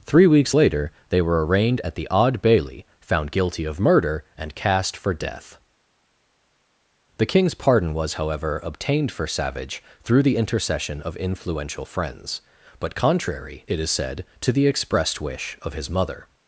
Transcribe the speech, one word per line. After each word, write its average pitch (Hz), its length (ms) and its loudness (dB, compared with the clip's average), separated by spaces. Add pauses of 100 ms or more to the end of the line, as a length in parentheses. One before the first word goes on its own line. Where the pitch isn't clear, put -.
Three 180 220 8
weeks 147 280 4
later 78 380 2 (180)
they 90 120 4
were 82 240 2
arraigned 107 380 2
at 95 120 -6
the 76 140 -8
Odd 113 320 2
Bailey, 76 440 2 (140)
found 76 320 -2
guilty 90 320 -2
of 78 160 -6
murder, 90 440 2 (140)
and 78 180 -10
cast 95 400 0
for 95 180 -2
death. - 440 -10 (1600)
The 113 100 2
king's 185 280 2
pardon 95 380 2
was, 78 220 -4
however, 78 480 -4
obtained 135 480 -2
for 80 160 -6
Savage - 560 -8 (200)
through 127 200 4
the 131 140 2
intercession 87 680 -4
of 87 140 -10
influential 87 680 -6
friends, - 560 -8 (380)
but 85 160 -6
contrary, 71 720 -2
it 82 140 -2
is 78 100 -2
said, 67 340 -4 (160)
to 120 120 0
the 139 140 4
expressed - 540 0
wish 69 420 -8
of - 100 -6
his 71 160 -8
mother. 85 400 -4 (180)